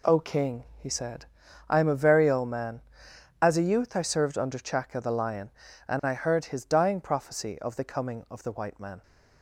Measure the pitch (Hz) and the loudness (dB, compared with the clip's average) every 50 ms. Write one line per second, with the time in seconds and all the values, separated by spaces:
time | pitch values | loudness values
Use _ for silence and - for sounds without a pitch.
0 | - - 165 160 - - - 151 143 135 120 117 - - - - - 135 - - | 6 6 4 4 4 -2 -2 -2 -2 -2 -4 -8 -12 -16 -20 -14 -10 -8 -6 -6
1 | 127 120 117 - - - _ _ _ - - - - - - 156 160 156 143 135 | -6 -8 -10 -14 -18 -20 _ _ _ -20 -20 -20 -2 2 2 4 4 4 2 4
2 | 147 151 151 160 156 147 135 127 123 120 120 120 117 113 113 117 - - _ - | 6 6 8 8 6 6 4 2 0 -4 -4 -6 -6 -6 -8 -12 -18 -20 _ -20
3 | - - - - - _ _ _ 165 170 156 170 170 180 208 233 247 - - 190 | -20 -20 -20 -20 -20 _ _ _ 4 4 4 4 2 2 2 0 0 -2 -4 -4
4 | 165 - - 165 147 139 143 - 123 131 131 120 - - - 131 127 _ - 127 | -4 -2 0 0 0 0 0 -4 -4 -4 -4 -8 -8 -4 -4 -4 -4 _ -8 -6
5 | 117 120 117 117 113 113 107 101 98 113 _ _ - - - - - - 123 139 | -4 -2 -2 -2 -2 -4 -4 -8 -10 -12 _ _ -20 -20 -20 -18 -8 -6 -6 -4
6 | 143 135 131 123 - 160 165 165 156 - - 127 - _ 156 160 175 196 202 180 | -2 -4 -4 -2 -2 0 0 0 -2 -4 -8 -10 -2 _ 2 2 4 2 0 -4
7 | - - 151 139 - - - - - 110 92 - - 120 117 - 135 - - 135 | -4 -4 -4 -4 -4 -8 -12 -10 -8 -8 -10 -8 -8 -8 -6 -6 -8 -6 -6 -6
8 | 127 127 117 117 - _ 117 113 - 120 107 120 107 104 - - 101 98 95 92 | -6 -6 -8 -10 -12 _ -18 -10 -10 -10 -8 -8 -10 -10 -10 -12 -14 -14 -14 -14
9 | _ _ _ _ _ _ _ _ | _ _ _ _ _ _ _ _